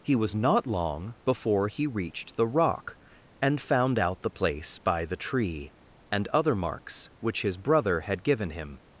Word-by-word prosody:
He 140 - +2
was 110 -3 +1
not 115 +5 +4
long 90 - -3
before 110 -5 +2
he 145 +8 -3
reached 100 - -6
the 115 - +3
rock, 160 +7 +1 0.4
and 135 +1 +2
found 130 -3 +2
out 95 -3 +1
the - - -1
place 75 +1 0
by 85 -1 0
the 90 +3 -6
tree, 90 - -3 0.4
and 100 0 0
other 155 -2 +3
marks 85 -6 -2
which 115 +2 -1
his 100 -4 -1
brother 150 +10 +3
had 100 -2 -4
given 110 -10 +1
him. 75 -4 -11
105 Hz, 175 wpm, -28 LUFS, 90-130 Hz, 0.4 s, not